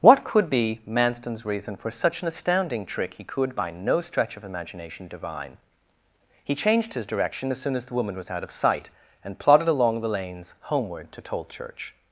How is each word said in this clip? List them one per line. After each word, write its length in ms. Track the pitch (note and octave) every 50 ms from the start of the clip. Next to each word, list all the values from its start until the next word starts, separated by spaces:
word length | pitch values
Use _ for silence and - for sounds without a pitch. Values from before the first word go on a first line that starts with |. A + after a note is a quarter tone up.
What 220 | - G3+ C4+ C4+ -
could 260 | - - A3 F#3 D3+
be 320 | C#3 B2 A2+ A2 A2 - -
Manston's 580 | G#2 A2+ A#2+ A#2+ A#2+ A#2+ A#2+ - B2 A2+ A2 -
reason 300 | G#2+ G#2 G2+ F#2+ - G2+
for 160 | - - A2+
such 320 | - - - E3+ - - F#3
an 40 |
astounding 600 | E3+ D#3+ - - - F3 F#3+ F#3 D3+ B2+ A2 G2
trick 260 | - - - F#2+ - -
he 100 | - G2+
could 320 | - - C3+ C3 C3 B2
by 160 | - F#2 E2+
no 300 | E2 F2 F#2 A2+ C#3+ E3+
stretch 380 | E3 - - C3+ A#2 - - G#2
of 80 | G#2
imagination 600 | G2 F#2+ F2+ E2+ - - F2+ E2+ E2 - - F#2+ F2
divine. 500 | F#2 E2 F2+ E2+ D#2+ D2+ C#2+ C#2 C2 - _ _ _ _ _ _ _ _ _ _ _ _ _ _ _ _
He 140 | _ - -
changed 380 | - - G#3 A3 A3+ A3 A3+ -
his 120 | B2+ G#2
direction 460 | - A2 G2 F#2 F2 - - - C3+
as 80 | C3 -
soon 160 | - C#3+ C3
as 80 | B2+ B2
the 100 | - B2
woman 220 | B2 A2+ G2+ F#2
was 140 | F#2 F2+ -
out 120 | F#2 F2
of 80 | F2+ -
sight, 400 | - - - B2 F#2 D2 - - _ _ _ _ _ _ _
and 120 | G2 F#2+ _
plodded 300 | - D#3 C#3+ D#3 E3 E3
along 320 | D#3 C3 B2 A#2 A2+ A2+
the 80 | A2 A2
lanes 460 | G#2+ G2 F#2+ F#2 F2+ F2+ F2+ - - _
homeward 500 | - - D3+ C#3 A2+ F#2+ F2 D#2+ E2 -
to 80 | - -
Tolchurch. 800 | - - G#2+ F2 D#2 - - - A#1+ A#1 - - - - - _ _ _